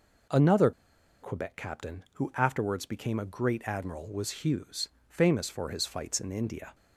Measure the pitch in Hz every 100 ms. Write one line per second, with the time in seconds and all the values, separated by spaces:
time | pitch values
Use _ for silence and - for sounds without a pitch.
0 | _ _ _ 139 151 202 139 - _ _
1 | _ _ - 87 90 - 95 78 82 85
2 | - - 139 - 127 - 104 98 - 104
3 | 120 110 101 90 123 117 110 101 92 78
4 | 87 101 104 - 156 127 - - - _
5 | _ - 170 131 - - 85 - - -
6 | 78 - 95 98 113 107 - _ _